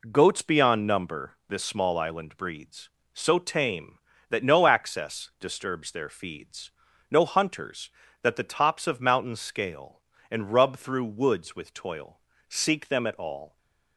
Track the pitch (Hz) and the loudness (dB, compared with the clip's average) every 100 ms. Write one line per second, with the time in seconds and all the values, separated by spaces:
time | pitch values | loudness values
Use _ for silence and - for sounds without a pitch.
0 | 113 139 175 196 - 151 127 110 104 101 | 2 6 6 6 0 4 6 4 2 0
1 | 87 78 67 _ _ 98 - 104 92 85 | 0 -8 -10 _ _ -8 -6 -2 0 0
2 | 80 82 78 - 92 76 - - - _ | -4 -6 -12 -10 -8 -8 -16 -20 -20 _
3 | _ - - 175 175 160 131 87 - _ | _ -4 0 0 0 -2 -2 -4 -10 _
4 | _ _ _ 113 131 165 165 120 - - | _ _ _ -2 4 6 6 4 0 -8
5 | 73 - - _ 90 - 101 87 73 85 | -8 -12 -16 _ -10 -8 -6 -6 -8 -10
6 | 73 - 92 73 - - - _ _ _ | -10 -10 -12 -14 -16 -18 -18 _ _ _
7 | _ 143 170 190 196 - 64 - - _ | _ 0 2 2 0 -6 -14 -14 -18 _
8 | _ _ 120 110 - - 147 - - 120 | _ _ -2 -2 -10 0 0 2 -6 0
9 | 127 127 117 113 - - 95 73 69 _ | 2 2 0 -8 -8 -6 -6 -8 -18 _
10 | _ _ _ 113 98 120 139 127 135 131 | _ _ _ -8 2 4 4 2 -6 -4
11 | 117 104 135 98 82 - 78 - 95 80 | -4 0 0 0 -4 -14 -14 -12 -10 -10
12 | - _ _ _ _ - - 151 - 135 | -12 _ _ _ _ -4 -2 -2 -2 -2
13 | 113 - 82 71 76 _ _ _ _ | -2 -6 -10 -10 -16 _ _ _ _